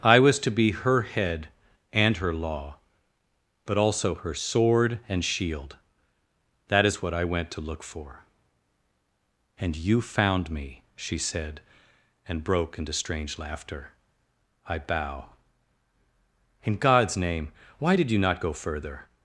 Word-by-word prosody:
I 115 +1 +10
was 140 +2 +7
to - - 0
be 110 0 +4
her 130 +4 +2
head 85 -9 -3 0.4
and 110 +1 +5
her 90 -3 -2
law, 75 -3 -6 0.9
but 100 - -2
also 105 -4 +2
her - - -7
sword 115 0 +3
and 90 -3 -1
shield. 80 -6 -3 0.9
That 100 +1 +6
is 105 - +1
what 85 -2 -3
I 85 +1 -1
went 85 -1 -3
to - - -8
look 80 0 -9
for." 70 -3 -14 1.3
"And 85 -5 -3
you 105 +9 +2
found 95 -7 +1
me!" 70 -5 -10
she - - -5
said, 75 -2 -4 0.7
and 80 -2 -6
broke 85 -2 -1
into 80 -1 -7
strange 75 -1 -3
laughter. - - -10 0.8
I - - -4
bow. 70 -5 -5 1.3
"In 105 -2 -1
God's 125 -4 +5
name, 85 -3 -3 0.3
why 180 +6 +4
did 170 -11 +2
you 110 - +3
not 95 -2 +2
go - - -2
further?" 75 -1 -8
90 Hz, 140 wpm, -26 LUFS, 80-110 Hz, 1.3 s, I